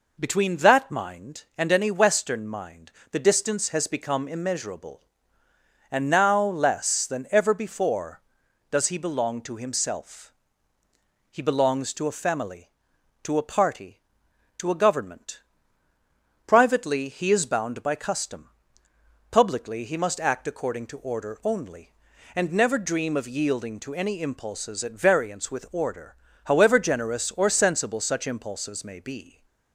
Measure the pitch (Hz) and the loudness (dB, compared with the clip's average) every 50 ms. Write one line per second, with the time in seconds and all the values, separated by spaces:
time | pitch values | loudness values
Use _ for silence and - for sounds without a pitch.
0 | _ _ _ - 147 139 - 196 196 190 180 147 147 196 247 269 262 - 156 123 | _ _ _ -8 -6 -2 0 0 2 0 0 6 8 8 8 8 4 -2 -6 -6
1 | 95 90 90 87 92 127 156 - - _ _ - 165 165 180 185 208 214 196 170 | -6 -6 -10 -14 -16 -16 -16 -18 -20 _ _ -4 2 2 2 2 2 0 4 6
2 | 220 208 - - - - 127 110 107 107 110 104 92 85 82 82 82 - _ - | 6 6 6 2 -2 -4 -6 -4 -4 -8 -8 -8 -10 -12 -16 -20 -20 -20 _ -20
3 | - _ - 156 131 196 196 - - 214 214 202 - - - 160 151 - - 139 | -16 _ -6 4 4 4 4 4 0 -2 -4 -4 -4 -2 -2 -2 -2 -2 -6 -8
4 | - 151 139 135 139 135 160 165 175 190 185 151 113 104 92 82 90 80 69 - | -4 -2 -2 -2 -2 -6 -8 -6 -4 -4 -4 -4 -6 -10 -12 -10 -12 -16 -16 -18
5 | _ _ _ _ _ _ _ _ _ _ _ _ _ _ _ _ _ _ 135 135 | _ _ _ _ _ _ _ _ _ _ _ _ _ _ _ _ _ _ -4 -2
6 | 139 139 160 180 202 202 202 202 208 202 185 156 143 139 101 82 - - - - | 0 2 4 4 6 6 4 4 2 0 0 2 2 2 2 2 -2 -2 -2 -2
7 | - - 135 127 131 - 202 214 190 214 214 185 220 185 - - 190 160 117 98 | -2 -4 -6 -8 -4 2 2 4 4 4 0 0 -2 -10 -4 -2 0 0 0 -2
8 | 85 80 82 _ _ _ _ _ _ _ _ _ _ _ - 143 139 - 185 170 | -4 -8 -14 _ _ _ _ _ _ _ _ _ _ _ -2 0 0 0 -4 -4
9 | 151 175 147 131 117 117 117 120 113 - 117 110 123 131 123 - - 127 107 82 | -4 -2 0 0 0 0 -2 -6 -8 -10 -10 -8 -8 -6 -4 -4 -2 -2 -4 -6
10 | - - - - - _ _ _ _ _ _ _ _ _ _ _ _ _ _ _ | -8 -14 -20 -20 -20 _ _ _ _ _ _ _ _ _ _ _ _ _ _ _
11 | _ _ _ _ _ _ _ - 139 156 139 139 135 131 131 135 131 - - - | _ _ _ _ _ _ _ -2 -2 0 2 4 4 4 2 0 -4 -8 -6 -4
12 | 151 151 139 - - 180 165 147 117 95 92 87 85 _ _ _ _ _ _ _ | -6 -6 -6 -4 -4 -4 -2 -2 -6 -8 -10 -16 -20 _ _ _ _ _ _ _
13 | _ _ _ _ _ - 151 151 147 - - - 196 165 123 - 101 90 92 _ | _ _ _ _ _ -2 -2 -2 -2 0 2 2 2 2 2 -6 -16 -18 -18 _
14 | _ _ _ _ _ _ _ _ _ _ _ - - 175 180 160 208 214 165 143 | _ _ _ _ _ _ _ _ _ _ _ -6 -2 -2 0 4 4 4 4 2
15 | 104 90 85 - _ - - - _ _ _ _ _ _ _ _ _ _ _ _ | -6 -8 -14 -18 _ -20 -20 -20 _ _ _ _ _ _ _ _ _ _ _ _
16 | _ _ _ _ _ _ _ _ _ - 220 233 254 240 247 240 - 151 143 139 | _ _ _ _ _ _ _ _ _ 6 6 6 6 6 2 -2 -2 -2 -4 -4
17 | 135 135 - - 180 185 208 202 160 117 127 113 110 117 120 107 - 143 151 151 | -4 -8 -8 -4 2 2 2 2 2 -2 -2 -2 -2 -4 -8 -6 -4 -4 -4 -4
18 | - - 190 - - - - 80 76 _ _ _ _ _ _ _ _ _ _ _ | -4 -4 -4 -4 -6 -8 -10 -16 -16 _ _ _ _ _ _ _ _ _ _ _
19 | _ _ _ _ _ _ - 220 247 196 131 117 - 107 113 117 117 107 156 160 | _ _ _ _ _ _ 6 6 6 6 2 -4 -4 -6 -8 -8 -6 -6 -4 -2
20 | 180 180 - - 160 147 127 - _ 147 - - - 127 117 120 117 - - 135 | -2 -2 -2 0 0 0 0 0 _ -10 -8 -4 -6 -4 -4 -4 -8 -10 -14 -12
21 | - 131 120 113 104 107 110 - - 214 226 196 135 92 85 87 82 _ _ _ | -8 -6 -6 -6 -6 -8 -12 -4 -4 -4 -4 -4 -6 -10 -14 -18 -20 _ _ _
22 | _ _ _ _ - - - 175 180 160 165 202 233 247 262 254 190 160 165 165 | _ _ _ _ -20 -8 -4 -4 -2 0 2 2 2 2 2 -2 -2 -2 -2 -2
23 | 160 160 151 143 120 123 123 143 151 143 135 120 117 117 110 104 - 139 139 170 | -2 0 -2 -2 -4 -4 -4 -2 0 0 0 -2 -2 -8 -10 -10 -10 -10 -6 -4
24 | 185 208 208 170 165 143 127 - - 107 104 - - - 107 98 117 117 113 104 | -4 -4 -4 -4 -6 -6 -6 -6 -8 -10 -8 -8 -10 -10 -8 -8 -8 -8 -6 4
25 | - 190 190 156 120 104 101 98 - - 135 123 - - - 175 156 120 92 87 | 4 6 6 4 2 -4 -8 -10 -10 -8 -8 -10 -10 -8 -6 -4 -4 -4 -4 -8
26 | 76 - - _ _ _ _ _ _ - 143 156 202 226 240 240 180 165 143 120 | -16 -20 -20 _ _ _ _ _ _ 2 6 6 8 8 6 4 4 2 0 0
27 | 117 113 120 120 - - - - 190 208 - - 208 185 160 - - 107 110 110 | -2 -4 -4 -4 -6 -6 0 0 2 2 4 4 4 4 2 0 -4 -4 -6 -6
28 | - - 135 131 - 135 123 110 - 110 98 - - - 104 - - 104 95 90 | -2 -2 -4 -2 -4 -6 -6 -6 -8 -10 -10 -8 -10 -10 -10 -12 -12 -12 -16 -14
29 | _ 131 135 110 82 85 _ _ _ _ _ _ _ _ | _ -12 -12 -12 -14 -18 _ _ _ _ _ _ _ _